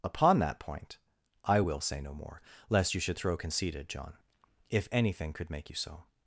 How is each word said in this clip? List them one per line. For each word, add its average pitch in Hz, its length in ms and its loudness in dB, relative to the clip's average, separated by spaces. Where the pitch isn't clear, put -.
Upon 170 360 6
that 76 200 0
point, - 380 -12
I 104 180 6
will 78 200 2
say 71 220 -4
no 71 120 -8
more, - 280 -12
lest 98 240 4
you 95 60 0
should 87 180 -2
throw 87 200 0
conceited, 76 500 -4
John; - 260 -10
if 104 220 0
anything 95 420 0
could 82 160 -8
make 76 220 -8
you 78 60 -14
so. - 280 -10